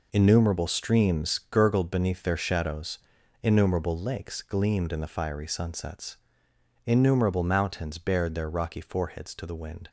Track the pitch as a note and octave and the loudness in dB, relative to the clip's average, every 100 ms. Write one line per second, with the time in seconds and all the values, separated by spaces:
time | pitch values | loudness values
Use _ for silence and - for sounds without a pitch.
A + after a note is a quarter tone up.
0 | _ G#2 G2+ A2+ A2 F2+ E2+ - - A2+ | _ 4 8 8 6 2 -2 -4 0 2
1 | G2+ E2 D#2+ - _ A2 G#2+ G2+ F2 F#2 | 4 0 -2 -6 _ 2 4 2 0 0
2 | F#2 F2+ - E2+ - F2 E2 D2+ D#2 - | -2 -2 -4 -4 -2 -2 -2 -6 -10 -14
3 | _ _ _ _ A2+ G#2+ G2 F2 E2+ E2 | _ _ _ _ 2 4 4 2 -2 -4
4 | G#2 A2+ - - - G2 G2+ G2+ E2+ D#2+ | -6 -8 -10 -14 -6 -2 0 0 -2 -4
5 | D#2 - D#2+ D2 D2+ - E2+ - D2+ - | -6 -6 -6 -6 -8 -6 -6 -8 -12 -12
6 | - - _ _ _ _ _ _ - A#2+ | -18 -18 _ _ _ _ _ _ 0 4
7 | C3+ C3 A2 F2+ F2 G2 G2 - D#2+ E2 | 6 4 2 2 2 2 0 -4 -8 -6
8 | G2 F2+ E2+ D#2+ D#2 E2+ E2 E2+ - F#2+ | -2 0 0 -4 -4 -4 -4 -8 -6 -4
9 | E2+ - - - E2+ E2 D#2+ E2 E2+ | -4 -6 -14 -12 -10 -8 -10 -12 -14